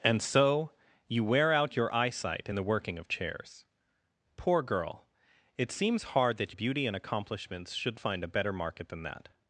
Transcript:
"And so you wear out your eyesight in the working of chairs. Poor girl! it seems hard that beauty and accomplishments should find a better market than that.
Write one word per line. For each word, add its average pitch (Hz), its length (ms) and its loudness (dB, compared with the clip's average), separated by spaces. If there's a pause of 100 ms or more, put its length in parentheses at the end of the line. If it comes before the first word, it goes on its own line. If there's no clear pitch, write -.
"And 113 180 4
so 143 500 4 (360)
you 117 160 0
wear 135 300 4
out 147 220 2
your 117 180 2
eyesight 117 540 -2
in 101 80 -4
the 98 100 -2
working 104 340 -2
of 80 100 -12
chairs. - 580 -8 (720)
Poor 175 260 2
girl! 92 440 -2 (540)
it 123 120 0
seems 220 320 0
hard 120 340 2
that 101 160 -2
beauty 131 380 -2
and 101 80 -2
accomplishments 98 800 -6
should 113 260 -4
find 98 260 -4
a 87 60 -6
better 101 240 0
market 85 380 -6
than 82 120 -10
that. - 260 -12 (220)